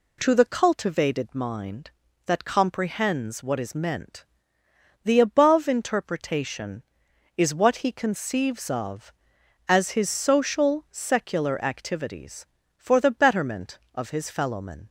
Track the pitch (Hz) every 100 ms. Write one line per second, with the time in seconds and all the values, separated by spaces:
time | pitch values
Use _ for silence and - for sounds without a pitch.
0 | _ _ - 247 240 - 359 311 202 165
1 | 143 131 113 135 123 110 98 104 160 _
2 | _ _ - 175 - - 190 - 180 -
3 | 214 156 110 113 127 135 120 151 170 123
4 | - - _ _ _ _ _ _ _ _
5 | 214 233 233 - 294 320 294 247 - 208
6 | - 170 - 151 131 - 104 98 _ _
7 | _ _ _ - 165 151 214 - 262 -
8 | 220 202 - 262 269 240 - 127 98 98
9 | - _ _ _ _ _ - 185 185 226
10 | 196 - - 285 262 - 285 302 _ -
11 | - 262 - 175 147 135 131 127 - 170
12 | 139 90 65 - - _ _ _ - 254
13 | 277 233 277 196 135 104 90 - _ -
14 | 123 151 - - 139 107 95 80 98